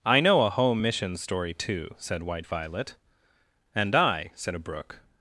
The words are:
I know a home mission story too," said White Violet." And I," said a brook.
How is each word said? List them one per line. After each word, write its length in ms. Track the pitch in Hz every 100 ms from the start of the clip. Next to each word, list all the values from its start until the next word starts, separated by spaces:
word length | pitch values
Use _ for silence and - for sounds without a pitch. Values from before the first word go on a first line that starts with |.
I 140 | 113 131
know 220 | 175 180
a 80 | 107
home 340 | - 127 113
mission 360 | 113 - 95 90
story 360 | - 92 87
too," 360 | 82 - 92 80 -
said 260 | - 87
White 240 | 85 85
Violet." 500 | 80 85 80 87 131 - _ _ _ _ _ _ _
And 220 | 110 101
I," 360 | 135 165 82 82
said 180 | - -
a 40 | 87
brook. 420 | 80 76 - - _ _